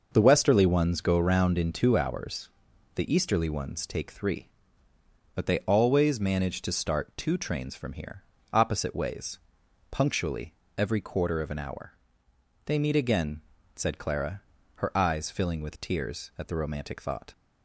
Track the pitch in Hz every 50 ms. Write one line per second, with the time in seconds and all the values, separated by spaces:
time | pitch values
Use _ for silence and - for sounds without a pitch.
0 | _ _ - 110 104 123 147 147 - - 127 101 95 90 90 87 85 85 85 82
1 | - - 87 87 85 90 92 92 92 90 87 87 85 82 - - - 127 117 87
2 | 69 65 60 50 - - - - - - _ _ _ _ _ _ _ _ _ -
3 | 85 - 143 180 - - 101 85 82 80 76 73 69 - - - - - - 82
4 | 76 - - - - 101 78 - - _ _ _ _ _ _ _ _ _ _ _
5 | _ _ _ _ _ _ _ - 87 - 90 - - - 101 104 117 123 135 143
6 | 151 151 139 110 101 95 95 95 92 92 90 - - - 85 - - - 78 73
7 | - _ _ - - 156 175 185 - - 87 67 64 65 - - - 65 - -
8 | - - - 98 _ _ _ _ _ _ - 110 113 - 107 - - - - -
9 | 78 62 - 55 - - - - _ _ _ _ _ _ _ _ _ _ - -
10 | 135 147 - - - 78 67 57 60 - _ _ _ _ _ - 104 95 110 104
11 | - - - 98 87 85 82 80 78 - 76 76 71 67 - - - - _ _
12 | _ _ _ _ _ _ _ _ _ _ _ _ _ - 151 147 147 151 147 151
13 | 131 120 113 92 80 73 78 76 _ _ - _ _ _ _ - - 82 - -
14 | - - 76 73 71 73 98 98 _ _ _ _ _ _ _ - - - _ 98
15 | 95 85 80 78 78 - - - 95 87 85 80 76 76 - - - - 92 80
16 | 67 55 - - - - _ - 80 - 87 80 78 73 76 73 71 - - -
17 | - - 65 - - - - _ _ _ _ _